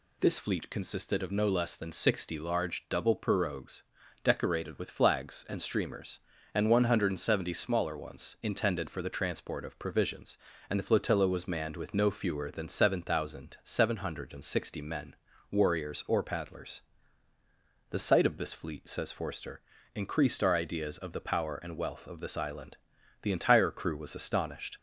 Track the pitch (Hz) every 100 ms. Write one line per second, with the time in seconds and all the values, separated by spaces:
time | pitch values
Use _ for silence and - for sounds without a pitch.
0 | _ _ 175 - - 90 - - 95 95
1 | - 98 87 101 104 92 87 - 85 -
2 | 139 117 - 76 82 87 90 - _ 90
3 | 101 110 - 98 80 69 - - _ _
4 | - _ - - 101 82 82 78 90 -
5 | 117 69 73 - - 101 - 113 85 -
6 | - - _ _ _ 107 107 120 120 117
7 | 101 95 - 104 87 85 - 120 82 76
8 | 71 - - - 110 101 104 87 80 95
9 | 92 - 92 85 - 76 71 - 92 104
10 | 98 76 - - - - - 101 - 107
11 | - 104 95 90 90 82 78 78 78 101
12 | 104 - 92 73 73 - 80 - 104 92
13 | 87 82 76 76 78 - - - 113 107
14 | 90 76 69 71 - - - 78 76 78
15 | 76 - _ _ _ 101 95 85 76 73
16 | - 110 - 85 78 76 73 - _ _
17 | _ _ _ _ _ _ _ _ _ 98
18 | - 147 127 78 90 - 82 76 - -
19 | 80 - 80 - - 69 _ - _ 107
20 | 98 - 135 - 98 87 85 82 76 -
21 | 90 85 - 87 80 73 85 80 80 85
22 | - 82 82 - 76 73 71 - _ _
23 | _ _ 107 92 - 120 90 - 92 73
24 | 76 76 - 98 78 69 - -